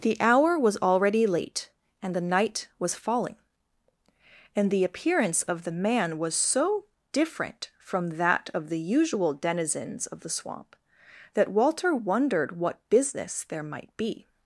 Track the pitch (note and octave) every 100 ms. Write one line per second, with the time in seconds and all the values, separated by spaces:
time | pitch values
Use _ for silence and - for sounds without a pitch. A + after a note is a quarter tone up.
0 | A3+ - A3+ B3 D#4+ E4+ A#3 G3+ F#3 F#3
1 | G3+ A3 A3 F3 - - - _ _ _
2 | F#3+ F3 F3 F3+ A3 - - _ F3 -
3 | - A#3+ G3 - _ _ _ _ _ _
4 | _ _ _ - - - G3+ G3 F#3 -
5 | D#4+ F4+ G3+ E3 - E3+ E3+ E3+ G3+ A#3+
6 | E3+ D#3+ E3 D#3 - C4 E4+ G#4 - _
7 | _ C4+ D#4+ - - - - _ - F#3
8 | F3 D#3+ F3 - - - D#3 E3 E3 C4
9 | D#4+ A3 E3+ C#3+ E3+ E3+ D#3 E3 A#2 -
10 | - D#3+ E3 - - - - - _ _
11 | - - - - - G3+ C4+ - F4+ C#4+
12 | G3+ G#3+ C#4+ F3 C3+ E3+ E3+ - _ A3+
13 | C4+ - - - - D#3+ D3+ C#3+ - -
14 | A2 - _ _